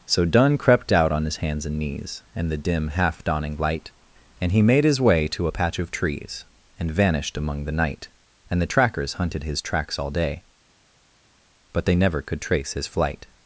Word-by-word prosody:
So 90 - +3
Dunn 130 - +5
crept 125 -4 +4
out 80 -2 +5
on 75 0 0
his 75 +1 -3
hands 75 -2 -4
and 75 0 -4
knees 75 -2 -6
In 85 -1 -3
the 80 - -2
dim, 75 0 -2
half 85 +1 -1
dawning 75 -2 -2
light, 80 0 -3 0.5
And 90 -1 -1
he 110 +3 +5
made 125 +7 +6
his 145 -3 +4
way 85 -11 +5
to 85 - -2
a - - +1
patch 85 0 -2
of 90 -1 -5
trees, 75 -5 -4 0.3
And 80 -1 -4
vanished 85 -5 +1
among 75 -1 -5
the 75 - -5
night, 80 -3 -2 0.4
And 90 0 0
the - - +1
trackers 70 -2 +1
hunted 80 -5 -4
his 75 -2 -3
tracks - - -3
all 70 0 -4
day, 85 +2 -3 1.3
But - - -2
they 90 - +4
never 90 -6 +2
could - - -7
trace - - -1
his - - -4
flight. - - -3
80 Hz, 200 wpm, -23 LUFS, 75-90 Hz, 1.3 s, made